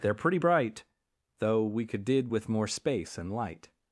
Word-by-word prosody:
"They're 105 0 +2
pretty 165 +10 +2
bright, 170 -9 +3 0.5
though 110 0 +3
we 110 +2 -2
could 110 -3 -6
did 130 -2 +2
with 110 0 -2
more 110 -1 0
space 110 - -2
and 85 +3 -7
light." 115 +1 -6
110 Hz, 185 wpm, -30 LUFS, 110-130 Hz, 0.5 s, bright